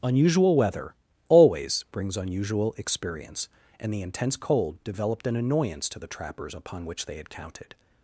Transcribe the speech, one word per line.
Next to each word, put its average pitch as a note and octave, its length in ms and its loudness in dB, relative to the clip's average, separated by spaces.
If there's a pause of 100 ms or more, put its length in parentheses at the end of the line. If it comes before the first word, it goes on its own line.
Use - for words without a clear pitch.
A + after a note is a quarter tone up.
Unusual E3 520 4
weather F#2 400 0 (340)
always G2+ 600 8
brings G2 260 -4
unusual G2+ 580 -2
experience, - 720 -8 (340)
and A2 120 -4
the G2+ 80 -4
intense A#2+ 360 -4
cold F2 480 -2
developed G#2+ 420 -4
an A#2 80 -2
annoyance A#2+ 540 -2
to - 100 -12
the - 80 -14
trappers D2+ 460 -12
upon - 320 -12
which E2 200 -10
they D2+ 120 -12
had D2+ 120 -16
counted. - 460 -16 (280)